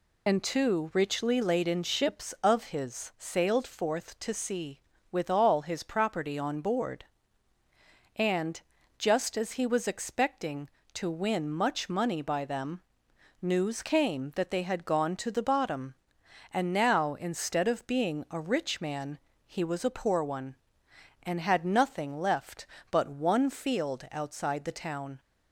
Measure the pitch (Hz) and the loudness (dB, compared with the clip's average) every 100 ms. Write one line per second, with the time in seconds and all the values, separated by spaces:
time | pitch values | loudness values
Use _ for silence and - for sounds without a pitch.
0 | _ _ 202 196 - 262 269 175 156 185 | _ _ 2 2 2 2 4 2 2 2
1 | 196 - 233 247 202 175 170 175 175 - | 2 2 2 2 4 2 4 0 0 0
2 | 285 - - - 202 226 - 156 131 - | 0 0 -14 2 4 4 0 -6 -6 -8
3 | - _ - 185 180 240 262 - 165 160 | -14 _ -4 0 2 2 0 -4 -2 -2
4 | - - - 208 - 185 151 139 _ _ | -6 -10 -8 -6 -4 -6 -6 -10 _ _
5 | _ 180 175 190 226 151 151 160 - 220 | _ -2 2 4 6 4 0 -6 -4 0
6 | 220 175 147 143 143 147 170 247 143 127 | 0 0 -4 -4 -4 -2 -2 -2 -2 -8
7 | - _ _ _ _ _ _ _ - _ | -16 _ _ _ _ _ _ _ -20 _
8 | _ - 220 180 160 160 _ _ _ _ | _ -2 0 2 -2 -6 _ _ _ _
9 | 220 220 - - 220 - 247 240 214 - | 4 4 2 -4 -4 0 2 2 0 -4
10 | - - 277 - 160 143 147 _ _ - | -6 0 0 0 -6 -6 -10 _ _ -6
11 | 185 165 202 202 151 156 220 294 - 185 | -4 -2 0 0 -2 0 0 -2 -4 0
12 | 233 165 147 147 139 139 139 175 _ _ | 0 0 -2 -4 -2 -4 -4 -8 _ _
13 | _ _ _ _ 180 180 196 226 - 311 | _ _ _ _ 0 2 0 -2 0 2
14 | 277 143 135 190 180 185 180 180 - 156 | 2 0 -4 -4 -2 -2 -2 -4 0 2
15 | 156 185 240 226 247 277 262 139 135 - | 2 -2 -2 -2 0 0 0 -4 -8 -14
16 | _ _ _ - - 180 180 190 240 190 | _ _ _ -20 -6 -2 0 2 4 4
17 | 151 143 175 165 - 165 190 233 - 247 | 2 -2 -6 -4 -2 2 2 0 -2 0
18 | 208 151 - 165 160 277 - - 160 143 | 0 -2 -6 -8 0 -2 0 -6 -4 -4
19 | 139 147 _ _ _ - 165 170 254 254 | -6 -10 _ _ _ -4 -2 0 -2 0
20 | 226 180 147 135 131 135 _ _ _ - | 2 2 2 -4 -6 -12 _ _ _ -20
21 | - _ - 175 170 180 175 208 277 - | -20 _ -4 -2 2 2 4 2 2 -2
22 | 143 147 190 151 - - - - - 165 | -8 -2 0 0 -2 -18 -18 -20 0 0
23 | 147 143 160 220 277 - 277 233 147 127 | 0 -2 2 4 2 0 -2 -2 -2 -4
24 | - 151 147 - 151 147 147 - 170 143 | -8 -8 -8 -4 -4 -2 -6 -8 -8 -6
25 | 139 135 _ _ _ | -8 -14 _ _ _